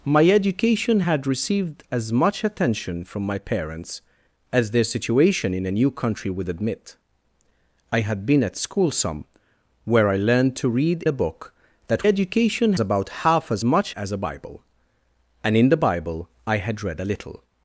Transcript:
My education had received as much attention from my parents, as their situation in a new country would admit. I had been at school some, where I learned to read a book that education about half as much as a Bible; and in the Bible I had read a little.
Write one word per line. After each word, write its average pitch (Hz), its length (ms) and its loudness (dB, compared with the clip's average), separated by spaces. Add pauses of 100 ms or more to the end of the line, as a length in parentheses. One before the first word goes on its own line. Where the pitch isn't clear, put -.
My 151 240 6
education 208 720 2
had 165 280 0
received 170 640 -2
as 113 220 -2
much 160 320 2
attention 110 580 -2
from 101 200 -6
my 101 140 -2
parents, 82 640 -6 (520)
as 120 180 0
their 117 140 2
situation 120 680 0
in 92 120 -2
a 92 80 -2
new 113 180 2
country 110 400 -4
would 90 160 -4
admit. 92 480 -6 (960)
I 117 100 0
had 104 240 -4
been 135 200 4
at 92 100 -4
school - 380 -2
some, 78 320 -4 (580)
where 110 240 4
I 98 80 4
learned 123 420 2
to 131 120 0
read 160 380 0
a 160 60 2
book 107 420 -6 (320)
that - 180 -2
education 208 760 2
about 101 480 -2
half 165 240 2
as 107 140 -2
much 160 320 0
as 98 160 -6
a 101 60 -4
Bible; 76 440 -10 (800)
and 110 140 2
in 120 140 6
the 160 80 4
Bible 87 520 -2 (160)
I 110 120 0
had 101 260 -6
read 85 160 -6
a 92 60 -6
little. - 400 -8 (180)